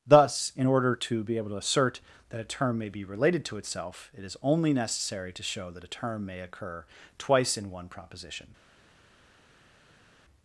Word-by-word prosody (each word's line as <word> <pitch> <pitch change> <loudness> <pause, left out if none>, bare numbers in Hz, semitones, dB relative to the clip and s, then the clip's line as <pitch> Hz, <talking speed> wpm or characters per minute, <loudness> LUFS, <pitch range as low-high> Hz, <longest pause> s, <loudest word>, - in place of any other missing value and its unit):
Thus 145 -1 +8
in 130 -1 +1
order 130 -2 +4
to 115 -1 -3
be 115 +2 -3
able 110 -2 -4
to 105 - -7
assert 95 - +2 0.3
that 115 - -7
a - - -11
term 125 +2 -1
may 110 -2 -5
be 100 0 -10
related 125 - +2
to 105 - -6
itself, 100 0 -8
it 100 - -14
is 95 -2 -10
only 155 +2 +3
necessary 100 -6 -2
to - - -12
show 90 -1 -5
that 90 +1 -17
a 90 - -18
term 110 -4 -6
may 90 -1 -10
occur 90 -2 -11 0.3
twice 130 -3 +3
in 100 -3 -9
one 90 -1 -13
proposition. - - -13
110 Hz, 180 wpm, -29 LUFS, 95-130 Hz, 0.3 s, Thus